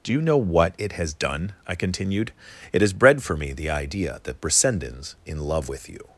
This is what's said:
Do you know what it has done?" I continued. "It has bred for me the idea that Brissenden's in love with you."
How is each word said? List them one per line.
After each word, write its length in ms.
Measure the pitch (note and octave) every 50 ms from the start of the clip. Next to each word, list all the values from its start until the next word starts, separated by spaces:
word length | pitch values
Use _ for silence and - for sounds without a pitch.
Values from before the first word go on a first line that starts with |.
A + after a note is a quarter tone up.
| _
Do 100 | - A#2
you 80 | D3
know 160 | D#3+ D#3+ D3+
what 360 | C#3+ A2+ F2+ E2 E2 E2 F2 - -
it 140 | G#2 G2+ -
has 200 | - E2+ D#2+ D2+
done?" 400 | _ - C2+ C#2 D2 F2 G2 - _ _
I 80 | - F#2
continued. 580 | F2+ - F#2 F#2 - F#2+ F#2+ G2 G2+ A#2 - - _ - - - - - - -
"It 80 | -
has 100 | G#2 G2+
bred 300 | F#2+ G2+ A#2+ C3 D3 C#3
for 160 | - - E2+
me 160 | D2+ D2+ C#2 C2+
the 160 | C#2 D#2+ D#2
idea 500 | D2+ D2 C#2+ D2 - G2+ F2+ C2+ - - -
that 180 | - C2 -
Brissenden's 760 | - D#2+ - - - C3+ A#2 E2+ - A#1+ A#1+ C2 C#2 - - _ _
in 100 | - D#2+ D2+
love 280 | D2 D2 D#2+ D#2+ C#2+
with 220 | C2+ C2+ - - -
you." 100 | - - - - _